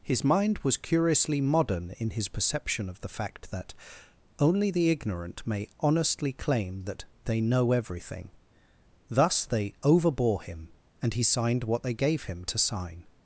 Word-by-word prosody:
His 130 Hz, -4 st, -1 dB
mind 200 Hz, +8 st, +3 dB
was 135 Hz, -, +2 dB
curiously 160 Hz, -3 st, +2 dB
modern 135 Hz, -, +1 dB
in 115 Hz, -1 st, -3 dB
his 110 Hz, -3 st, -3 dB
perception 105 Hz, 0 st, -1 dB
of 90 Hz, -, -14 dB
the -, -, -9 dB
fact -, -, -9 dB
that -, -, -9 dB, 0.7 s
only 195 Hz, +7 st, +3 dB
the 175 Hz, -2 st, +2 dB
ignorant 95 Hz, -, -4 dB
may 105 Hz, -2 st, -4 dB
honestly 150 Hz, -2 st, +1 dB
claim 105 Hz, -, -3 dB
that 100 Hz, +1 st, -9 dB, 0.2 s
they 115 Hz, -1 st, -1 dB
know 120 Hz, +2 st, +2 dB
everything. 105 Hz, -8 st, -4 dB, 0.8 s
Thus -, -, +3 dB
they 105 Hz, -4 st, -2 dB
overbore 140 Hz, -, +3 dB
him, 85 Hz, -1 st, -14 dB, 0.3 s
and 115 Hz, -, -1 dB
he 120 Hz, +2 st, -1 dB
signed 120 Hz, +2 st, +3 dB
what 115 Hz, 0 st, -2 dB
they 125 Hz, -2 st, -2 dB
gave 140 Hz, +5 st, 0 dB
him 90 Hz, -1 st, -10 dB
to 90 Hz, -, -3 dB
sign. 90 Hz, -6 st, -1 dB
120 Hz, 160 wpm, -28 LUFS, 100-150 Hz, 0.8 s, mind